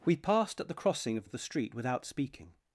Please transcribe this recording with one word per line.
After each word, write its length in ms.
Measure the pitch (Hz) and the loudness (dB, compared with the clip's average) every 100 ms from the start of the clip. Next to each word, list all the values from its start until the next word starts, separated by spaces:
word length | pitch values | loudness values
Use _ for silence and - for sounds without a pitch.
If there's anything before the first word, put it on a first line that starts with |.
We 120 | - | 4
passed 440 | 165 - 220 208 - | 2 4 2 2 -4
at 80 | - | -8
the 60 | |
crossing 440 | 170 202 160 117 110 | 0 2 2 0 -2
of 100 | |
of 100 | 98 | -4
the 60 | - | -10
street 360 | - 160 113 | -4 -2 -2
without 320 | 120 123 127 - | -2 -2 -2 -4
speaking. 460 | - 139 - 87 _ _ | -4 -4 -6 -20 _ _